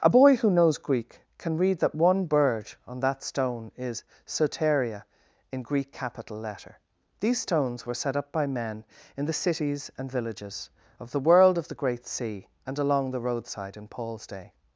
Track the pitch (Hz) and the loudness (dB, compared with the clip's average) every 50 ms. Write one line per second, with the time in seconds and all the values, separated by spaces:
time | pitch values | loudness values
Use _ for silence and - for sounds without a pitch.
0 | - 175 170 247 269 285 269 220 - 208 180 175 170 165 147 - - - 139 120 | 4 6 8 8 8 8 6 6 4 4 6 6 6 4 4 0 0 0 0 0
1 | 113 _ - - _ _ _ - - 165 160 156 185 190 190 - 165 - - 151 | 0 _ -18 -20 _ _ _ -8 -4 -4 0 2 2 0 2 2 0 -2 2 2
2 | 165 180 185 190 190 156 151 147 147 135 117 110 104 - - _ _ - 127 127 | 4 4 4 2 0 2 2 4 4 4 2 -2 -6 -10 -18 _ _ -12 -6 -2
3 | 123 131 139 _ - - - 143 131 127 123 117 113 110 _ - 127 123 117 - | -2 -2 -2 _ -10 -6 -2 -2 -2 -2 -2 -6 -10 -12 _ -8 -6 -6 -6 -8
4 | _ _ _ _ _ - - - 156 143 - - 156 156 151 143 127 117 107 101 | _ _ _ _ _ -12 -2 0 0 0 0 0 0 2 2 2 0 -2 -4 -8
5 | - _ _ _ _ _ _ _ _ _ - 131 120 - 147 143 135 _ - - | -12 _ _ _ _ _ _ _ _ _ -8 -8 -4 -2 -2 -2 -2 _ -8 -6
6 | 135 120 - - - - 107 107 110 110 101 - - - - _ _ _ _ _ | -6 -6 -6 -8 -10 -8 -8 -6 -6 -8 -8 -10 -14 -20 -20 _ _ _ _ _
7 | _ _ _ _ - 233 247 - - - 185 156 135 123 120 120 - 120 123 - | _ _ _ _ 0 0 0 0 0 0 2 2 2 0 -2 -6 -6 -6 -6 -2
8 | - 143 127 143 139 _ - 160 147 139 135 123 117 110 107 107 - _ - - | -2 -2 -2 -2 -4 _ -2 -2 -2 0 -2 -4 -4 -4 -6 -8 -12 _ -20 -20
9 | - - _ - 147 151 156 - - 180 160 - 147 143 143 143 - - _ - | -20 -14 _ -4 -4 -2 -2 -2 0 -2 0 0 -2 -2 -2 -4 -8 -14 _ -10
10 | 131 131 127 127 117 113 107 - 104 101 98 - - - _ _ _ _ _ _ | -10 -4 -4 -4 -4 -4 -8 -8 -12 -12 -12 -12 -16 -16 _ _ _ _ _ _
11 | 120 120 - 143 135 156 170 185 190 185 180 170 156 - 143 - 143 131 123 120 | -14 -4 -4 0 4 6 8 8 8 6 6 2 -4 -6 -8 -2 -2 -2 -2 -2
12 | _ - - - 127 113 104 98 - _ _ _ _ - 139 143 143 143 143 139 | _ -12 -8 -6 -6 -6 -6 -8 -12 _ _ _ _ -8 -4 -2 0 2 2 2
13 | 135 131 127 123 117 123 120 117 117 - - 110 98 98 98 107 107 104 - - | 0 -2 -4 -2 -2 -2 -2 -4 -6 -8 -10 -10 -10 -10 -10 -14 -16 -12 -10 -8
14 | 117 113 113 110 - - 104 98 92 101 _ _ _ _ _ | -8 -8 -8 -10 -12 -12 -12 -12 -14 -16 _ _ _ _ _